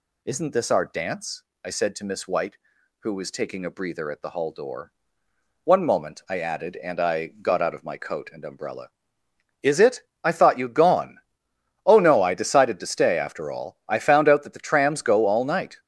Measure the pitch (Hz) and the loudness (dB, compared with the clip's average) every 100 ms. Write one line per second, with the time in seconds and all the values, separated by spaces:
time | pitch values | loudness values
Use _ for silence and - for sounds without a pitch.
0 | _ _ - 131 156 120 - 107 85 85 | _ _ -10 -6 -2 -2 2 0 0 -6
1 | 87 190 - - _ _ 92 - 107 - | -6 -8 -10 -14 _ _ -12 -4 -4 -4
2 | 101 95 - 87 98 _ _ _ _ _ | -8 -8 -4 -4 -4 _ _ _ _ _
3 | 113 98 90 - 110 98 87 - 92 80 | -8 -6 -8 -8 -8 -6 -10 -8 -10 -8
4 | 76 73 78 87 80 76 71 62 82 _ | -10 -10 -10 -8 -8 -8 -12 -12 -16 _
5 | _ _ _ _ _ _ - 190 156 95 | _ _ _ _ _ _ 2 2 4 0
6 | 76 80 - 95 82 80 85 90 90 87 | -2 -16 -8 -6 -4 -6 -8 -10 -8 -2
7 | 85 82 82 - 101 90 85 76 78 71 | -2 -2 -6 -6 -2 0 0 -4 -14 -14
8 | - 76 - 82 76 69 73 64 64 _ | -8 -10 -10 -16 -16 -12 -12 -12 -18 _
9 | _ _ _ _ _ _ 135 147 233 - | _ _ _ _ _ _ 0 4 4 2
10 | _ _ 160 170 165 123 127 120 170 123 | _ _ -4 4 4 4 -4 2 4 4
11 | 67 - _ _ _ _ _ _ - 214 | -2 -16 _ _ _ _ _ _ 4 6
12 | 170 123 90 90 - 143 127 101 90 - | 6 4 2 0 2 2 2 -2 -10 0
13 | 131 85 73 - 73 62 76 _ - 110 | 0 2 -4 -8 -10 -8 -10 _ -6 -2
14 | - 147 147 147 131 - - 151 139 151 | 4 4 6 2 0 -16 -2 0 0 -2
15 | - 104 104 110 131 185 - - | 2 2 4 2 0 -4 -6 -16